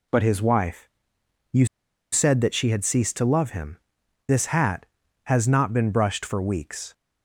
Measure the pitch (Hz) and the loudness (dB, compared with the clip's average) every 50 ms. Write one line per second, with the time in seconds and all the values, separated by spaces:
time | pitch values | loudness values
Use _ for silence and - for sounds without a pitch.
0 | _ _ - 120 107 113 104 98 107 113 120 110 92 85 - - _ _ _ _ | _ _ 0 2 2 2 0 2 2 2 2 2 0 -2 -6 -12 _ _ _ _
1 | _ _ _ _ _ _ _ _ _ _ - 127 131 - _ _ _ _ _ _ | _ _ _ _ _ _ _ _ _ _ 2 2 2 2 _ _ _ _ _ _
2 | _ _ - - - 151 135 123 117 107 - - - 120 113 104 98 - - 127 | _ _ -2 0 2 2 2 2 2 0 -2 0 -2 0 -2 0 -2 0 0 0
3 | 113 - - - 123 120 139 160 160 120 - 90 76 76 85 _ _ _ _ _ | 0 0 -2 -2 0 0 2 0 0 -2 -6 -10 -10 -10 -14 _ _ _ _ _
4 | _ _ _ _ _ - 135 123 - - - 165 151 104 87 - - _ _ _ | _ _ _ _ _ 0 0 0 0 0 0 0 0 0 -2 -4 -10 _ _ _
5 | _ _ _ _ _ - 135 123 110 123 135 135 139 98 110 120 113 110 95 113 | _ _ _ _ _ 0 0 2 2 2 2 2 0 0 0 -2 0 0 2 2
6 | 107 101 - - - - - 98 92 101 101 82 71 _ - - - - - _ | 0 0 -2 -6 -8 -6 -4 -2 -2 -2 -2 -4 -4 _ -12 -14 -14 -14 -18 _
7 | _ _ _ _ | _ _ _ _